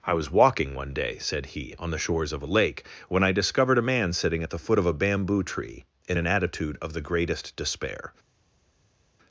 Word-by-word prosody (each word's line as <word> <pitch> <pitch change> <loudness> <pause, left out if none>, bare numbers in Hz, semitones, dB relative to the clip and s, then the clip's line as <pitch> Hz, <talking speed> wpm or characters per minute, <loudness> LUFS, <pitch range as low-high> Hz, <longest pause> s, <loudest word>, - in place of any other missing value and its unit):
"I 90 - 0
was 80 -2 -2
walking 70 - +5
one 70 +1 -8
day," - - -3
said - - -3
he, - - -10
"on 85 -1 -6
the 80 - -3
shores 80 -1 -1
of 75 - -6
a 75 - -8
lake, - - +2 0.2
when 95 +1 +2
I 95 - +5
discovered 130 +7 +3
a 120 - +4
man 120 -8 +1
sitting 85 -2 0
at 80 - -6
the 85 - -6
foot 110 +7 +2
of 90 - +1
a 85 - +3
bamboo 100 +3 +1
tree, 85 - -8 0.2
in 90 -1 +1
an 85 0 0
attitude 85 -6 0
of 80 0 -7
the 85 - -5
greatest 85 +2 -3
despair. - - -5
85 Hz, 215 wpm, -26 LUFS, 80-100 Hz, 0.2 s, walking